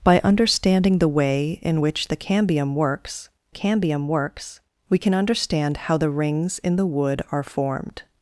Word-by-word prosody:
By 180 -1 +7
understanding 195 -3 +4
the 170 -2 +3
way 145 +1 0
in 160 -2 0
which 150 +1 -1
the 155 - -2
cambium 165 -7 0
works 145 -2 -3 0.2
cambium 175 -9 -1
works 150 -2 -4 0.3
we 185 - +4
can 200 0 +1
understand 190 -8 0
how 160 +2 -1
the 155 -1 0
rings 150 +5 -2
in 180 0 -1
the 195 +1 +1
wood 140 -4 -1
are 145 0 -3
formed. 135 0 -5
160 Hz, 160 wpm, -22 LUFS, 145-190 Hz, 0.3 s, By